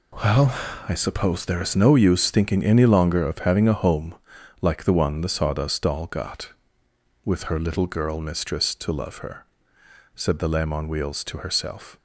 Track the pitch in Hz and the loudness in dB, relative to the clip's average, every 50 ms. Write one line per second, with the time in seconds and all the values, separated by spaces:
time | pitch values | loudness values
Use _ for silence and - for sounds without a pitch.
0 | _ _ - - - 107 104 131 143 135 - - - - - - - - 87 - | _ _ -12 -2 0 2 4 4 4 2 0 -4 -10 -12 -12 -12 -6 -6 -4 -2
1 | - 101 - - 101 95 87 - - - 90 87 92 - - 98 101 127 151 131 | -2 -4 -2 0 0 0 -2 -2 -4 -4 -4 -4 -4 -2 2 4 6 6 8 8
2 | 104 90 90 87 - - - 110 101 - 98 95 - 101 110 120 123 120 107 95 | 8 6 6 4 2 2 2 2 2 2 0 0 2 4 6 6 8 8 6 6
3 | 87 87 85 87 80 69 - - - 92 90 101 107 113 107 - - 92 80 78 | 4 4 2 0 -2 -2 -4 -2 0 0 2 4 2 2 2 2 2 2 2 2
4 | 80 85 - - _ _ - - - - _ _ - 87 80 - - - 92 85 | -4 -10 -14 -16 _ _ -20 -20 -20 -20 _ _ -2 -2 -2 0 0 2 2 2
5 | 78 71 73 78 85 90 - - - 73 69 71 71 71 - - - 87 71 76 | 2 0 -2 -4 -4 -4 -2 -2 -2 -2 -2 -4 -4 -6 -6 -2 -2 -2 -2 -2
6 | 82 80 - - 55 50 - - - - - _ _ _ _ _ _ _ _ _ | -8 -8 -8 -8 -8 -8 -12 -16 -16 -18 -20 _ _ _ _ _ _ _ _ _
7 | _ _ _ _ _ - 92 82 - - 85 80 80 82 78 98 92 87 - 85 | _ _ _ _ _ -4 -4 -4 -4 -4 -4 -2 -2 -2 -2 -2 -2 -2 -2 -6
8 | 78 78 78 80 80 78 76 - - - 78 73 - - - _ - - 82 69 | -4 -4 -4 -6 -8 -8 -8 -8 -6 -6 -4 -4 -4 -6 -6 _ -6 -6 -4 -4
9 | 57 - - - - - - - _ _ _ _ _ _ _ _ _ _ - - | -6 -10 -12 -14 -14 -14 -14 -16 _ _ _ _ _ _ _ _ _ _ -20 -20
10 | _ _ _ - - - 85 76 87 80 80 80 80 78 76 76 78 78 80 78 | _ _ _ -6 -4 -4 -2 -2 -2 -2 0 0 -2 -2 -4 -6 -6 -6 -4 -4
11 | 73 71 73 - - - - - - 90 - - - - - - - - - _ | -4 -6 -6 -8 -10 -10 -10 -10 -8 -6 -6 -4 -6 -6 -12 -14 -18 -20 -20 _